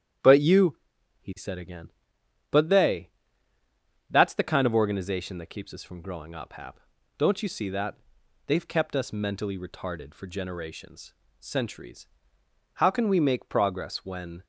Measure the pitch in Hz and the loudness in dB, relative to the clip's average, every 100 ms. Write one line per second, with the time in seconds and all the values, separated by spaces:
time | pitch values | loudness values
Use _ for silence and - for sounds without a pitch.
0 | _ _ 127 147 147 190 180 - _ _ | _ _ 8 8 8 6 6 0 _ _
1 | _ _ - - - 90 87 85 80 _ | _ _ -12 -10 -8 -10 -10 -14 -16 _
2 | _ _ _ _ _ 147 160 196 151 90 | _ _ _ _ _ 0 2 2 2 0
3 | 90 _ _ _ _ _ _ _ _ _ | -8 _ _ _ _ _ _ _ _ _
4 | _ 139 185 - - 147 131 110 104 101 | _ 4 4 2 0 2 4 4 2 0
5 | 90 92 - 92 85 104 101 92 - 90 | -2 -4 -4 -10 -10 -12 -12 -14 -14 -14
6 | 90 85 78 82 - - 67 - _ _ | -10 -10 -10 -12 -12 -14 -14 -16 _ _
7 | _ _ 156 208 214 - 98 98 101 - | _ _ 0 0 -6 -6 -4 -4 -6 -8
8 | _ _ _ _ - 165 - 165 156 139 | _ _ _ _ -2 -2 0 -2 0 -2
9 | 123 104 104 98 104 95 87 - 92 85 | -4 -4 -4 -4 -4 -6 -10 -8 -8 -8
10 | 71 - 95 92 92 87 80 - - - | -12 -12 -10 -6 -6 -6 -8 -12 -18 -20
11 | - _ _ _ - 139 117 - 62 - | -20 _ _ _ -6 -4 -4 -8 -16 -18
12 | - _ _ _ _ _ _ - 175 190 | -20 _ _ _ _ _ _ 0 2 2
13 | 220 190 143 127 - 120 101 92 80 - | 2 4 4 0 0 0 2 0 -8 -10
14 | 95 92 87 85 | -8 -8 -8 -12